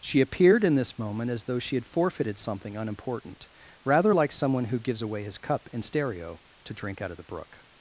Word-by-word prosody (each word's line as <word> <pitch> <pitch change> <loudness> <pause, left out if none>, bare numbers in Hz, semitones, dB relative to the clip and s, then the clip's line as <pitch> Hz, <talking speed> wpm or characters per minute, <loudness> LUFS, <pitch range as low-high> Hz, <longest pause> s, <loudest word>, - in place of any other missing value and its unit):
She 145 - +3
appeared 185 - +7
in 180 -6 +5
this 130 -4 +1
moment 110 +1 -4
as 120 -3 -4
though 125 -1 -2
she 120 +3 -3
had 125 -2 -2
forfeited 170 - -1
something 105 -1 -6
unimportant, 110 +2 -8 0.4
rather 165 +10 +6
like 155 -5 +4
someone 130 -3 0
who 120 +2 -2
gives 115 -1 -3
away 105 -2 -5
his 105 0 -6
cup 145 - -3
in 115 - -5
stereo 110 - -4 0.3
to - - -10
drink 100 -1 -9
out 95 -3 -5
of 85 - -13
the 90 - -15
brook. - - -13
120 Hz, 215 wpm, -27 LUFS, 105-140 Hz, 0.4 s, appeared